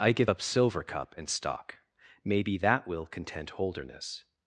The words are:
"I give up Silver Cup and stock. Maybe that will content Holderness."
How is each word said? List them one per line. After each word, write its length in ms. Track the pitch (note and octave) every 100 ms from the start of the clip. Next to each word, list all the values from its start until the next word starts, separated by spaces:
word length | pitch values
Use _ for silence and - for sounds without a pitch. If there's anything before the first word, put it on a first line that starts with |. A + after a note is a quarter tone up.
"I 120 | G#2+
give 180 | A#2 A2+
up 120 | F#2
Silver 440 | - B2+ B2 F2+
Cup 280 | - D2 C2+ -
and 100 | D2+
stock. 520 | - D2 - - - _ _ - _
Maybe 320 | G#2 G2+ G2+ G2
that 260 | G2+ C3 F2+
will 220 | E2 D#2
content 420 | - E2 E2 D2+
Holderness." 760 | - F#2+ D#2+ C2 - - - _ _